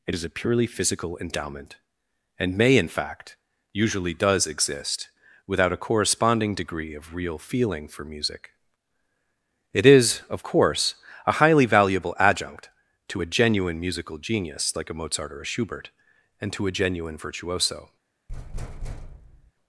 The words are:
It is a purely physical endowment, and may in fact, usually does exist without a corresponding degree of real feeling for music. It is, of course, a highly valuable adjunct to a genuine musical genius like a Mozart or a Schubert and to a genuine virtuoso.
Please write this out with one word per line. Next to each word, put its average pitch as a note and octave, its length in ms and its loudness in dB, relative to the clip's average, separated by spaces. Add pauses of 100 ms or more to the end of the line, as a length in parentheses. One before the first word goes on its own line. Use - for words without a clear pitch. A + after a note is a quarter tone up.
It F#2 80 -2
is E2+ 100 -4
a E2 60 -8
purely A#2+ 380 0
physical F2+ 500 -4
endowment, D2 580 -10 (640)
and F#2 200 -2
may B2+ 200 6
in E2+ 100 4
fact, - 480 -8 (380)
usually G2 400 0
does F#2+ 340 2
exist - 640 -6 (360)
without F#2 280 2
a F2 40 -4
corresponding A2 800 2
degree D#2+ 380 -8
of D2+ 200 -16
real E2+ 240 -6
feeling F#2 500 -4
for - 180 -14
music. D2+ 460 -10 (1200)
It G#2 120 2
is, B2+ 440 8
of - 140 -8
course, F#2 520 0 (300)
a G#2+ 80 2
highly D3+ 320 6
valuable G2+ 520 4
adjunct F2 520 2 (400)
to F#2 120 -6
a F2 60 -4
genuine F#2 540 2
musical E2+ 380 -6
genius E2+ 580 -6
like D#2+ 140 -8
a E2 40 -8
Mozart D#2 380 -8
or C#2+ 100 -14
a D#2+ 40 -12
Schubert - 440 -6 (500)
and G#2 120 -6
to G2+ 140 -4
a F#2+ 60 -2
genuine F2 460 -4
virtuoso. D#2+ 720 -6 (1800)